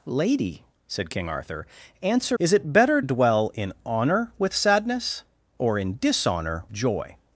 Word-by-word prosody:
"Lady," 235 - -1 0.2
said - - -5
King - - -5
Arthur, - - -8 0.4
"answer: 240 +5 +1
is 175 +3 +2
it 160 -8 +3
better 285 +7 +6
dwell 120 - +2
in 100 -4 -6
honor 190 - 0
with 195 -3 -1
sadness 225 +4 +2 0.4
or 115 -4 0
in 95 +1 -4
dishonor 85 - 0
joy?" 120 +4 -3
160 Hz, 140 wpm, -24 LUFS, -, 0.4 s, better